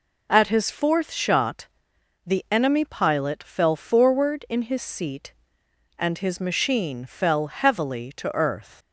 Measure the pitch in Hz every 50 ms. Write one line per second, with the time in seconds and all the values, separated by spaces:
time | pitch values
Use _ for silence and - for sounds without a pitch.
0 | _ _ _ _ _ _ 175 214 214 - 214 220 208 - - - 294 294 320 339
1 | 311 - - - - - 180 139 120 113 - - - _ _ _ _ _ _ _
2 | _ _ _ _ _ 175 190 185 - _ 208 226 247 269 285 302 311 _ - -
3 | 196 165 151 143 139 143 147 _ - - - - 175 160 160 - - - 233 233
4 | 247 262 262 262 285 285 294 294 - _ 233 240 233 226 262 247 - - - -
5 | 185 147 135 139 - - _ _ _ _ _ _ _ _ _ _ _ _ _ -
6 | 170 170 170 - 190 190 175 - 185 180 175 - - - 262 233 185 151 131 120
7 | 127 - - - 190 170 156 151 151 147 - - - 277 240 185 156 135 131 117
8 | 117 131 151 - - - - - 160 143 101 98 107 - - - _ _